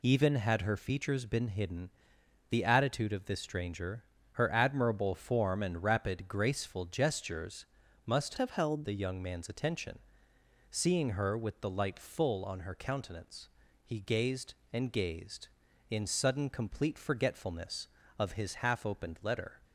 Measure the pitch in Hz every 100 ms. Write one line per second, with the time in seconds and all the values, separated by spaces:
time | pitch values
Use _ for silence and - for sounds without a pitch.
0 | 123 131 147 139 110 113 98 101 - 135
1 | - 135 117 117 120 98 98 87 92 _
2 | _ _ _ _ _ 120 104 123 135 -
3 | 107 101 - 98 - - 87 82 87 113
4 | - _ _ - 120 113 131 139 120 104
5 | 101 95 - 120 101 95 98 85 101 113
6 | 101 92 95 101 110 139 - 95 87 -
7 | 147 - - 80 90 - - - - -
8 | - 127 - - 254 - 151 151 151 101
9 | 92 92 90 87 - - 151 165 - -
10 | - - _ _ _ _ _ - 170 180
11 | 135 95 98 110 110 - 104 95 98 -
12 | - - 151 98 95 95 90 92 - 135
13 | - 82 - - - _ - _ _ 113
14 | 98 110 123 131 - - _ 117 127 113
15 | 90 82 95 - - _ _ _ _ 110
16 | 101 - 131 131 139 - 107 - 151 -
17 | - 123 131 - 95 82 - - - -
18 | - - 101 - 101 - 123 120 107 101
19 | 85 82 104 117 - - _